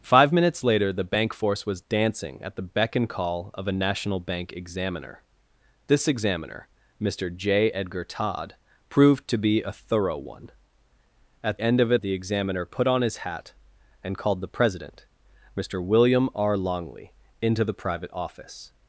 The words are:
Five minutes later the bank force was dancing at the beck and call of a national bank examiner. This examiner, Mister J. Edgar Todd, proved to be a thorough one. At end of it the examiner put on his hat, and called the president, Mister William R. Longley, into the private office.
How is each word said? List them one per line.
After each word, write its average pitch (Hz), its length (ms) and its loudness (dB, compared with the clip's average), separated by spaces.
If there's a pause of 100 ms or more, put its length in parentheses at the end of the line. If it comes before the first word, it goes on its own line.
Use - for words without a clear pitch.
Five 143 320 6
minutes 175 300 2
later 107 280 4
the 95 120 -2
bank 107 300 -2
force 104 320 -2
was 95 160 -4
dancing 107 600 -2
at 98 140 -12
the - 60 -8
beck 104 340 -2
and 120 120 2
call 87 460 -4
of 98 140 -6
a 95 60 0
national 95 460 -2
bank 87 340 -8
examiner. 87 680 -8 (680)
This 147 200 2
examiner, 98 600 -2 (320)
Mister 95 300 -2
J. 98 420 2
Edgar 90 320 -6
Todd, 95 520 -6 (340)
proved 143 380 6
to 120 100 0
be 107 240 2
a 101 100 -8
thorough 98 460 0
one. 67 320 -14 (920)
At 107 180 -2
end 120 200 4
of 120 120 6
it 120 80 4
the 104 160 0
examiner 95 520 -2
put - 220 -2
on 127 140 2
his 117 160 -2
hat, - 360 -10 (500)
and 95 140 -6
called 98 240 -2
the 92 60 -8
president, 92 580 -2 (500)
Mister 95 260 -4
William 123 540 4
R. 104 220 0
Longley, 87 560 -6 (280)
into 113 240 2
the 104 80 -2
private 87 400 -6
office. - 580 -10 (180)